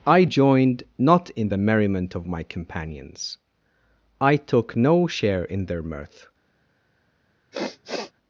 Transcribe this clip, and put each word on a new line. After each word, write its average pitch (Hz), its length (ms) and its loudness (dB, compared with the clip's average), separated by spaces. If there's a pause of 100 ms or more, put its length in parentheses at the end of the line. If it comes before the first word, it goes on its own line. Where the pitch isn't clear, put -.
I 175 200 6
joined 131 600 2 (140)
not 170 340 2
in 107 180 -4
the 98 80 -2
merriment 98 580 0
of 87 120 -8
my 82 180 -8
companions. 80 920 -12 (800)
I 143 160 4
took - 400 -2
no 160 320 2
share 95 340 -2
in 95 240 -6
their 85 160 -6
mirth. 76 460 -14 (2000)